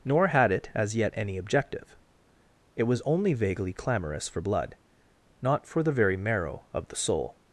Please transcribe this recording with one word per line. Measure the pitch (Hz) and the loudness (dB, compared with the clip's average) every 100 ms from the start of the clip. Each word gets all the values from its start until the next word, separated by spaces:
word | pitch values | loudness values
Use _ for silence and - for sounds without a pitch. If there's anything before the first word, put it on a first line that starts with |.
Nor | 131 147 190 | 2 2 4
had | 147 117 | 6 4
it | 92 - | 2 -2
as | - 104 | -2 -2
yet | 113 104 | 0 0
any | 113 101 95 | -2 -4 -6
objective; | 92 139 - - - - _ _ _ _ _ _ _ | 0 0 0 -10 -12 -20 _ _ _ _ _ _ _
it | - | -2
was | 117 123 | 0 0
only | - 165 202 | 0 0 2
vaguely | 127 98 92 92 | 2 0 0 -4
clamorous | - - 113 80 73 - | -4 -2 -2 -2 -6 -6
for | - | -4
blood, | 90 98 60 - _ _ _ _ _ _ | -2 -2 -4 -12 _ _ _ _ _ _
not | 127 143 | -2 -2
for | - 165 | -2 0
the | 160 | 0
very | 135 101 95 | 4 2 2
marrow | 104 110 78 - - | -2 -2 -2 -8 -8
of | - - | -8 -6
the | |
soul. | - - 82 62 - _ | -6 -2 -2 -4 -12 _